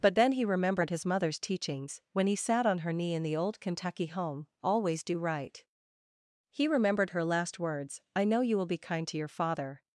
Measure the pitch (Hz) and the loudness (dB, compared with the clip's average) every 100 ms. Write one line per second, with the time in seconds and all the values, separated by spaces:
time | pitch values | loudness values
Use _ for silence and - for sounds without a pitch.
0 | 202 190 254 262 220 185 180 185 170 170 | 4 6 4 4 2 2 2 2 0 0
1 | 180 185 165 151 - 185 - 139 139 - | 0 0 0 -2 -6 -4 -4 -6 -8 -12
2 | _ 190 190 202 - 233 240 180 165 165 | _ 0 2 0 0 2 2 0 -2 -2
3 | 175 165 160 156 185 - 190 175 180 - | -2 -2 -2 0 -2 -4 -6 -4 -6 -4
4 | 165 180 170 143 151 _ - 220 196 160 | -4 -2 -4 -6 -12 _ 0 2 0 -2
5 | - 170 170 156 131 - _ _ _ _ | -2 -2 -2 -4 -6 -14 _ _ _ _
6 | _ _ _ _ _ - 294 294 208 208 | _ _ _ _ _ -2 2 4 4 2
7 | - 175 165 170 175 - 165 147 143 - | 0 0 0 0 -2 -4 -4 -4 -6 -12
8 | _ 190 208 220 247 208 175 175 - 170 | _ 0 2 2 2 0 0 -4 -2 -4
9 | 165 156 151 - 165 156 135 139 _ | -2 -4 -6 -2 -2 0 -4 -10 _